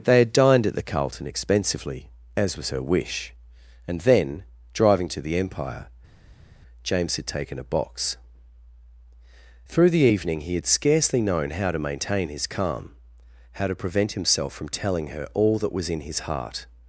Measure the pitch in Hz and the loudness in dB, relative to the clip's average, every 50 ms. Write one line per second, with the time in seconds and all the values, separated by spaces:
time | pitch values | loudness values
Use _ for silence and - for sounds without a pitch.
0 | - - 123 123 120 113 - 139 131 135 131 127 110 98 - - - - - 78 | 4 6 6 6 6 6 4 4 6 8 6 6 4 2 -2 -4 -6 -4 -2 -2
1 | 69 64 - - 73 71 - - - - 98 104 98 - - - - 73 67 64 | -2 -4 -6 -8 -10 -8 -8 -8 -2 0 0 2 2 -2 -6 -6 -8 -10 -10 -10
2 | - - - - - - - - 104 92 - 80 67 - - 65 65 69 92 82 | -12 -16 -20 -20 -20 -6 -2 -2 -2 -2 -4 -6 -8 -6 -6 -6 0 0 0 0
3 | - - - - - - - - - - - - - - - - - - 87 82 | 0 -4 -8 -10 -10 -12 -16 -20 -20 -20 -20 -20 -20 -20 -20 -16 -10 -8 -8 0
4 | 85 123 127 104 76 67 71 90 - - - - - - - - 113 104 101 87 | 4 4 6 6 4 0 -6 -10 -12 -18 -20 -20 -20 -14 -2 2 4 4 6 4
5 | 90 82 - 76 69 78 82 90 95 92 - - 69 65 60 - - - - - | 2 -6 -6 -8 -6 -4 -2 -2 -2 -4 -6 -8 -8 -8 -8 -10 -14 -16 -20 -20
6 | - - - - - - - - - - - - - - - - - - 98 90 | -20 -20 -20 -20 -20 -20 -20 -20 -20 -20 -20 -20 -20 -20 -20 -14 -4 -2 0 0
7 | 87 82 - - 71 - - 76 71 - 69 64 65 - 78 78 - - - - | 0 0 -4 -6 -6 -6 -6 -6 -6 -6 -8 -12 -6 -2 -2 -2 -2 -2 -8 -8
8 | - - - - - - - - - - - - - - - - - - - - | -8 -8 -8 -10 -16 -20 -20 -20 -20 -20 -20 -20 -20 -20 -20 -20 -20 -20 -20 -20
9 | - - - - - - - - - - - - - - - 165 170 180 165 170 | -20 -20 -20 -20 -20 -20 -20 -20 -20 -20 -20 -20 -20 -4 2 4 4 6 6 6
10 | 139 120 107 95 - 90 80 78 73 87 90 85 - - - - - 147 151 160 | 6 6 6 4 0 -2 -2 -2 -4 -2 -4 -2 0 0 -2 2 4 4 4 4
11 | 151 - - 123 107 101 90 82 73 69 76 90 101 92 82 80 76 73 71 67 | 2 2 0 0 2 2 0 0 -2 -2 -4 -2 -2 -2 -2 -2 -2 -4 -4 -6
12 | - - 101 98 90 76 73 71 - - - - 98 85 69 53 - - - - | -4 -2 -2 -2 -2 -4 -6 -8 -10 -8 -4 -2 -2 -2 -2 -6 -8 -14 -18 -20
13 | - - - - - - - - - - - - 101 92 92 - - 90 87 101 | -20 -20 -20 -20 -20 -20 -20 -20 -20 -20 -6 -4 -2 -2 -2 -4 -4 -2 0 0
14 | 104 104 - 101 87 - - - 73 67 - - 78 73 - - - 101 92 85 | 0 0 -2 -4 -2 -2 -2 -2 -2 -6 -8 -10 -10 -8 -8 -4 -2 -2 0 -2
15 | 78 71 69 76 71 - - 101 107 110 110 107 107 - - 95 85 82 85 78 | -2 -4 -8 -10 -10 -4 0 2 2 2 2 2 -2 -2 -2 -4 -4 -2 -4 -4
16 | 69 76 78 - - - 78 67 60 58 - - - - - - - | -6 -8 -8 -8 -6 -4 -6 -6 -6 -8 -10 -14 -14 -16 -20 -20 -20